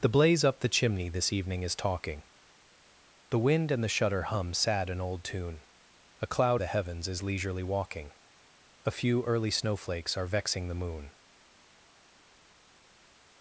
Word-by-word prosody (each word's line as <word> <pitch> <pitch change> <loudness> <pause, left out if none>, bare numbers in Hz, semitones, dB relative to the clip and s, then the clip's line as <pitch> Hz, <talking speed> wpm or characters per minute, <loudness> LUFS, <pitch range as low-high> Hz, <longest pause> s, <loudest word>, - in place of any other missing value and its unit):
The 135 - +5
blaze 155 +6 +7
up 135 -2 +4
the 125 - +2
chimney 100 -9 +2
this 90 +1 +1
evening 95 -2 -2
is 90 -1 -1
talking, 85 -6 -3 1.1
The - - +2
wind 155 +7 +4
and 130 -6 +1
the 110 - 0
shutter 100 -3 +2
hum 95 -1 -3
sad 95 -2 +2
an 90 0 -4
old 90 -1 -5
tune, 85 -5 -7 0.6
A - - -1
cloud 125 -1 +3
the - - -1
heavens 90 -4 -3
is 95 +1 -5
leisurely 95 -1 -3
walking, 95 -6 -4 0.7
A - - +1
few 120 0 +1
early 115 -2 +1
snowflakes 95 -6 -1
are 90 -1 -3
vexing 95 -2 0
the 85 0 -6
moon. 80 -5 -8
95 Hz, 150 wpm, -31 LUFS, 90-115 Hz, 1.1 s, blaze